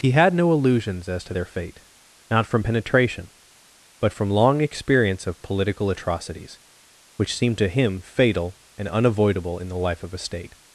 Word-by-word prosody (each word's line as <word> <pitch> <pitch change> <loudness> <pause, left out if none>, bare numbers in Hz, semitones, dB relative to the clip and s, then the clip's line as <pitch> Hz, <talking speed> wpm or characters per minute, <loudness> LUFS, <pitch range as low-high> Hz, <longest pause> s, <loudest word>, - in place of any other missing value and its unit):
He 130 - +4
had 165 +7 +6
no 175 -1 +4
illusions 115 - +1
as 90 -1 -5
to - - -10
their 90 -1 -3
fate, - - -10 0.5
not 110 0 +3
from 120 -4 0
penetration, 115 0 +1 0.7
but - - +2
from 105 -2 -3
long 120 +8 +5
experience 130 -9 +1
of 90 -2 -7
political 100 +1 -2
atrocities, 90 -2 -6 0.6
which - - -1
seemed 120 -3 0
to 105 -3 +2
him 100 -6 0
fatal 95 -5 0 0.2
and 100 -1 -6
unavoidable 105 -6 +1
in 90 +1 -10
the 90 - -7
life 90 -1 -3
of 85 - -12
a - - -7
State. - - -9
105 Hz, 175 wpm, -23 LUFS, 90-125 Hz, 0.7 s, had